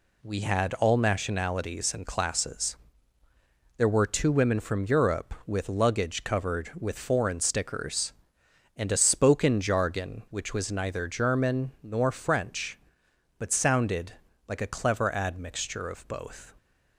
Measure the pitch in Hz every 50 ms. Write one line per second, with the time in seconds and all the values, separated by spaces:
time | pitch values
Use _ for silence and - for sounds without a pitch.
0 | _ _ _ _ - 107 107 101 104 101 101 92 95 92 - - 117 110 117 120
1 | 117 107 98 95 - - 104 95 92 90 90 92 85 85 87 87 95 - - -
2 | 92 - - - 90 85 82 - - - - - - - - - - - _ _
3 | _ _ _ _ _ _ _ _ _ _ _ _ _ _ _ - 120 107 104 110
4 | 104 - - - - 156 147 139 127 120 113 104 - - 113 101 98 104 135 156
5 | 131 95 82 85 - - - - - - 101 98 - - 98 98 110 120 110 104
6 | 92 80 - - - - 110 98 92 92 85 85 80 - - 180 110 104 - -
7 | - - 127 127 117 98 87 85 - - - 104 95 - - - - - - -
8 | - - - _ _ _ _ _ _ _ _ _ _ _ _ - 110 95 101 -
9 | - - - - 135 135 147 - - 143 120 104 90 101 98 92 92 87 90 95
10 | 92 101 104 110 - _ 110 104 - - - 104 95 101 101 95 95 95 90 90
11 | 87 85 - - 120 123 131 131 131 127 127 131 131 131 - _ - 107 107 117
12 | 123 131 - - - - 160 117 90 117 - - - - - _ _ _ _ _
13 | _ _ _ _ _ _ _ _ 110 - - - - 143 131 127 120 101 98 85
14 | 87 - - - _ _ _ _ _ - 104 - - - - - - 123 113 -
15 | 113 101 - 101 95 92 87 90 87 85 - - - - - 98 90 87 87 -
16 | - - - - - - - - - - _ _ _ _ _ _ _ _ _